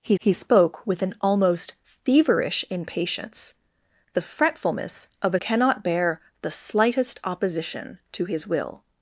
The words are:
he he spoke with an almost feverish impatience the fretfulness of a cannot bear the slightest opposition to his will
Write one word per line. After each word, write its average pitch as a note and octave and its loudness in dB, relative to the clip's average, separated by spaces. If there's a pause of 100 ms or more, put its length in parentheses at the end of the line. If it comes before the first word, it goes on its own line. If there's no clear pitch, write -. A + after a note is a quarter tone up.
he G#3 2
he F#3+ 4
spoke F3 4
with F#3 -2
an F#3 -4
almost G3 2 (100)
feverish - 2
impatience - -6 (580)
the F3 0
fretfulness - -4 (120)
of F3+ 0
a F#3 2
cannot A#3 0
bear E3+ 0 (200)
the D#3+ -6
slightest A#3+ 0
opposition F3+ -6 (140)
to F3 -4
his D#3+ -4
will - -4 (180)